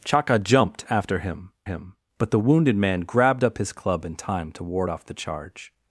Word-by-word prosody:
Ch'aka 145 Hz, -6 st, +3 dB
jumped 125 Hz, +7 st, +3 dB
after -, -, -1 dB
him 90 Hz, -, -9 dB
him 95 Hz, 0 st, -11 dB, 0.2 s
but 115 Hz, -2 st, -1 dB
the 110 Hz, -, +4 dB
wounded 135 Hz, 0 st, +4 dB
man 95 Hz, -3 st, +1 dB
grabbed 125 Hz, +7 st, +3 dB
up 125 Hz, -, +1 dB
his 100 Hz, -1 st, -4 dB
club 90 Hz, -4 st, -3 dB
in 80 Hz, -2 st, -9 dB
time 90 Hz, -5 st, -6 dB
to -, -, -13 dB
ward 90 Hz, 0 st, -3 dB
off 85 Hz, -1 st, -7 dB
the -, -, -13 dB
charge. -, -, -10 dB
100 Hz, 205 wpm, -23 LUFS, 90-125 Hz, 0.2 s, the